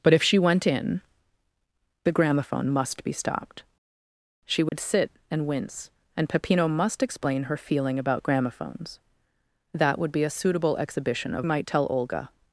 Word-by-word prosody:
But 160 - +8
if 160 - +7
she 200 - +7
went 180 0 +4
in, - - 0 1.0
the 170 - +4
gramophone 145 -5 +1
must 135 -2 -1
be - - -3
stopped. - - -5 0.8
She - - +2
would - - -3
sit - - +1 0.2
and 155 -1 -2
wince, 145 -2 -5 0.3
and 160 - +1
Peppino 170 +2 +2
must 175 +11 0
explain 140 - -1
her 150 +2 -3
feeling 135 -3 -1
about 135 -1 -1
gramophones. 130 -4 -3 0.8
That 155 -4 +3
would 165 -3 -2
be 150 -2 +1
a 150 - +1
suitable 175 -2 +1
exhibition 125 -4 -3
of - - -3
might 155 -4 0
tell 145 -2 +1
Olga. 125 -1 -3
150 Hz, 160 wpm, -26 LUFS, 135-165 Hz, 1.0 s, But